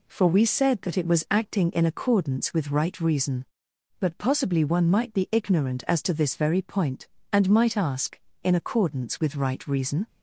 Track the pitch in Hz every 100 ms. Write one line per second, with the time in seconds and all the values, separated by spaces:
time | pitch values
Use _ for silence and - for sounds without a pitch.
0 | _ - 175 185 226 - 269 247 180 180
1 | 165 170 - 208 214 208 170 175 165 -
2 | - 226 143 131 - 165 147 143 165 -
3 | 165 147 139 127 - _ _ _ _ _
4 | 180 - 214 285 196 170 147 170 170 196
5 | 240 196 185 226 - 175 135 127 - 170
6 | - 156 147 - 151 180 - 202 151 135
7 | - - - 202 185 214 233 220 160 131
8 | - - - _ 185 180 - 233 175 135
9 | 120 - 151 143 135 131 - 139 131 147
10 | 220 _